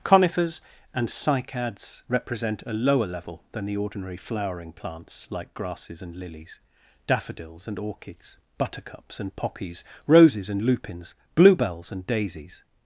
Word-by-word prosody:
Conifers 175 -3 +5 0.3
and 120 -3 -1
Cycads 125 -6 -2
represent 115 -3 -2
a 115 - -6
lower 125 +2 +3
level 90 -2 -9
than 105 -4 -6
the 100 0 -3
ordinary 100 -3 -6
flowering 95 -6 -6
plants 80 0 -11
like - - -8
grasses 85 - -8
and 85 -2 -11
lilies, 85 -3 -12 0.5
daffodils 80 +4 -3
and 105 -3 -6
orchids, 105 +1 -10 0.2
buttercups - - -7
and 95 -1 -7
poppies, 90 -2 -6 0.2
roses 150 - +9
and 100 0 -2
lupins, 90 -8 -2 0.2
bluebells 155 - +6
and 95 -1 -8
daisies. 100 -10 -4
100 Hz, 130 wpm, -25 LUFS, 90-120 Hz, 0.5 s, roses